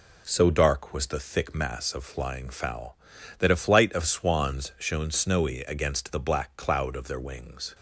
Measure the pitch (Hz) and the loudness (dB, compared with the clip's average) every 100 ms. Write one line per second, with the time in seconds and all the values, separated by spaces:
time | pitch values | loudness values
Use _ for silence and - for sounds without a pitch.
0 | _ - - - 87 82 80 69 - 73 | _ -18 -6 4 4 8 4 4 -4 -6
1 | - 73 - - - 78 71 60 - 67 | -4 -6 -2 -4 -2 -6 -6 -6 -6 -8
2 | 65 - 65 65 64 - 67 60 60 _ | -8 -6 -6 -6 -10 -8 -8 -8 -12 _
3 | _ - - - 92 90 - 107 110 90 | _ -20 -20 0 4 4 6 6 6 2
4 | 80 - 90 82 69 67 69 - - 80 | -2 0 2 2 2 -2 -8 -8 -4 -4
5 | 78 - - 92 76 64 - 71 76 69 | -2 -2 2 2 2 -4 -8 -4 -2 -4
6 | - 71 69 73 67 - - 69 67 67 | -4 -4 0 -2 -2 -6 0 0 0 -6
7 | 65 65 65 64 60 - - - | -8 -8 -8 -10 -14 -12 -12 -12